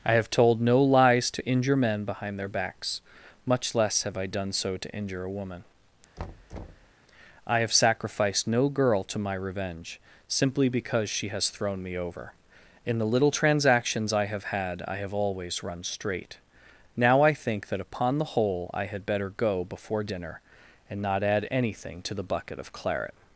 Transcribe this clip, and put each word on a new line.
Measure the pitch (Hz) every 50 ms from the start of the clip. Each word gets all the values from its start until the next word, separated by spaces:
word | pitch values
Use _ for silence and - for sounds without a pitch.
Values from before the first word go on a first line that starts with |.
| _
I | 113 113
have | 117 107 -
told | - - 120 117 117 110
no | 117 117 120 131
lies | 139 135 135 131 131 127 120 123 123 -
to | - - -
injure | 123 131 127 123 135 139
men | 135 127 113 107 104 104
behind | 101 95 - 107 101 101 98
their | 98
backs; | 98 104 101 92 92 - _ - - - - _ - - - - - - _ _
much | 127 127 123 - - -
less | 117 107 101 - - -
have | 104 92
I | 95 95
done | 95 95 101 98 98
so | 95 - - 98 92
to | 92 - - -
injure | 104 104 98 95 90 92
a | 92
woman. | 98 101 98 95 90 87 - - _ _ _ _ _ _ - _ _ - - - - - - _ - - - - - - - _ _ _ _ _ _ - - - - - -
I | - 117 117
have | 113 110 -
sacrificed | - 127 113 113 - - 110 - - 104 104 98 - -
no | 113 113 120 135 143
girl | 139 135 135 127 107 95 95
to | - -
my | 110 101 98 95
revenge, | 95 95 95 90 98 95 92 85 80 82 - - - _ - - - _
simply | _ - - 143 135 127 143 139 127
because | 123 123 - - - 117 107 98
she | - - - 98
has | 110 98 87 -
thrown | - - 107 101 98 95
me | 90 92 90
over. | 90 87 87 85 - 62 - - _ _ _ _ - - - _ _ _
In | 120 117 117
the | 110
little | 107 117 127 143 147
transactions | 143 - - 151 151 151 139 139 123 120 - - - 113 107 104 107
I | 104 104
have | 101 107 101 -
had | - - 98 95 90 90 90 -
I | - 95
have | 98 101 95 104
always | 104 104 101 95 92 87 87 - - -
run | 95 87 87 87
straight. | - - - - 107 95 90 - _ - - _ _ _ - - - - - - - _
Now | 120 120 120 127 139 147
I | 156 147
think | - - 123 110 101 - -
that | 104 92
upon | 90 _ - - 123 123 135 147
the | 156 - -
whole | 120 110 101 92 87 87 -
I | - - 101
had | 101 104 101 104
better | - 104 101 101 95 98
go | - 120 107 98 90 87
before | - 95 - - - 110 107 104
dinner, | 104 101 90 87 80 - - _ _ - - - - - _ _
and | _ 107 101
not | 101 98 95 98 101
add | 101 104 104 101 -
anything | - 131 123 113 98 - - 87 82 87 -
to | - 107
the | 98 90
bucket | - 90 85 - - - -
of | - -
claret." | - - - 95 82 64 53 50 - _ _ _ _